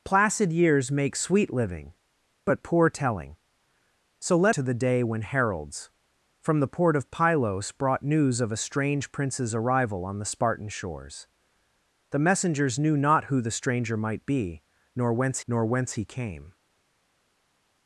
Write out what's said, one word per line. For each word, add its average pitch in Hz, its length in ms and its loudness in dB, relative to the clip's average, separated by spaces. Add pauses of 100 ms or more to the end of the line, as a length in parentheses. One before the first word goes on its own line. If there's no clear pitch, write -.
Placid 202 480 2
years 156 400 4
make 139 240 0
sweet 190 380 2
living, 87 400 -4 (500)
but - 200 0
poor 170 260 4
telling. 90 460 -4 (880)
So 180 160 2
let 196 180 4
to 143 100 0
the 127 120 0
day 127 300 2
when 113 180 -2
heralds 98 680 -2 (500)
from 156 200 0
the 131 80 2
port 170 280 2
of 135 140 -2
Pylos 127 600 0
brought 131 320 -2
news 139 380 2
of 117 100 0
a 110 60 -4
strange 143 560 -4
prince's 127 420 -4
arrival 117 500 0
on 98 140 -6
the 104 80 -6
Spartan 107 440 -2
shores. 73 580 -12 (840)
The 143 80 -2
messengers 147 600 2
knew 151 180 2
not 147 300 2
who 135 140 0
the 113 120 -4
stranger 120 440 -2
might 110 300 -4
be, 101 360 -4 (340)
nor 120 180 0
whence 131 340 0
nor 117 180 2
whence 123 260 0
he 104 120 -4
came. 92 500 -10 (1300)